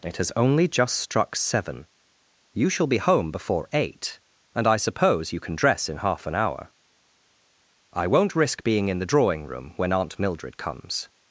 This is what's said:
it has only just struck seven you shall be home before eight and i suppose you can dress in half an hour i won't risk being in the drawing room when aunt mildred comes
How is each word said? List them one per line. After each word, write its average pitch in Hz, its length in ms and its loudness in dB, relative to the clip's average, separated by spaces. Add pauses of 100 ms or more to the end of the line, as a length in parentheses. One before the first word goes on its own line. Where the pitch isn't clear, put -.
it 87 140 -6
has 90 180 0
only 139 320 4
just - 300 0
struck - 380 -2
seven 76 500 -4 (680)
you 143 160 0
shall 151 180 0
be 131 100 2
home 101 340 2
before 87 400 -2
eight - 480 -4 (360)
and 117 120 0
i 110 100 4
suppose 110 540 0
you 85 80 -6
can 82 160 -6
dress 131 320 2
in 76 100 -6
half 92 300 -2
an 78 80 -4
hour 95 360 -4 (1200)
i 90 140 0
won't 175 280 4
risk 156 280 0
being 104 260 2
in 92 100 0
the 92 60 -2
drawing 95 400 2
room 64 320 -12
when 92 160 0
aunt 92 240 0
mildred 87 400 -4
comes - 520 -8 (220)